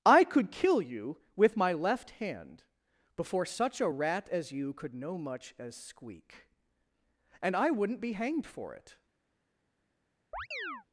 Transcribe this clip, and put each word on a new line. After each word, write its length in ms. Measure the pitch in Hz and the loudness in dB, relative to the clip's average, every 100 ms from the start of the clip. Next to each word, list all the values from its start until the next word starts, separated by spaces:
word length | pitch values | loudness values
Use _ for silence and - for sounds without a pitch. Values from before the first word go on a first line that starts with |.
"I 180 | 208 302 | 10 10
could 280 | 359 294 190 | 8 4 0
kill 300 | - 370 302 | 0 4 4
you 380 | 131 117 113 156 _ | 0 -6 -8 -10 _
with 220 | - 220 214 | 4 4 6
my 160 | 180 | 0
left 380 | 165 175 247 - | 2 0 -2 -6
hand 520 | - 208 107 71 - _ _ _ _ _ | -10 -8 -8 -14 -20 _ _ _ _ _
before 300 | - - 185 | -10 -4 -2
such 340 | 175 - 254 - | -2 -2 -2 0
a 80 | 208 | -2
rat 420 | 139 151 185 202 | 0 0 -2 -2
as 220 | 180 151 | -4 -4
you 200 | 139 139 | -6 -6
could 220 | 139 147 | -6 -10
no 240 | 123 147 185 | -8 -8 -8
much 360 | 147 127 - - | -8 -8 -12 -14
as 180 | 123 117 | -14 -14
squeak. 720 | - - 120 85 _ - _ _ _ _ _ _ _ _ _ - | -18 -16 -16 -16 _ -20 _ _ _ _ _ _ _ _ _ -6
And 140 | 185 185 | -2 0
I 140 | 285 | 0
wouldn't 300 | 247 202 247 | 0 -2 -2
be 140 | 233 | -6
hanged 320 | 202 233 320 - | -4 -2 -4 -6
for 280 | - 90 | -10 -12
it." 260 | 57 - - _ _ _ _ _ _ _ _ _ _ _ _ _ - - 640 1077 571 784 | -12 -20 -20 _ _ _ _ _ _ _ _ _ _ _ _ _ -10 -8 -10 -10 -12 _